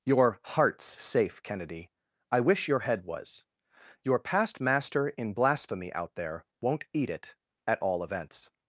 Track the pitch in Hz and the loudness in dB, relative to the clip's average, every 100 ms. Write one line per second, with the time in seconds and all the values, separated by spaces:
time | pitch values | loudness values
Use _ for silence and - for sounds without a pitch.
0 | - 131 123 107 - - 135 - - - | 4 6 6 4 -4 4 4 2 -14 -10
1 | - 123 98 - - 101 82 82 87 _ | 0 2 2 -2 -8 -6 -6 -10 -12 _
2 | _ _ _ 123 127 196 - 135 117 110 | _ _ _ 2 4 2 2 0 0 -2
3 | 90 80 - - _ _ _ _ - _ | -4 -10 -10 -18 _ _ _ _ -20 _
4 | 131 123 - 190 220 - 127 139 - 147 | 0 0 2 0 0 0 0 0 2 0
5 | 143 - 113 101 131 147 - 98 90 82 | 0 -2 -6 2 2 2 -4 -6 -6 -6
6 | 85 - 82 80 _ _ 120 151 - 151 | -8 -6 -6 -8 _ _ -2 -2 -4 -4
7 | 123 78 - _ _ _ - 113 95 90 | -4 -6 -10 _ _ _ -4 -2 0 -2
8 | 82 95 78 - - _ | -4 -6 -8 -16 -20 _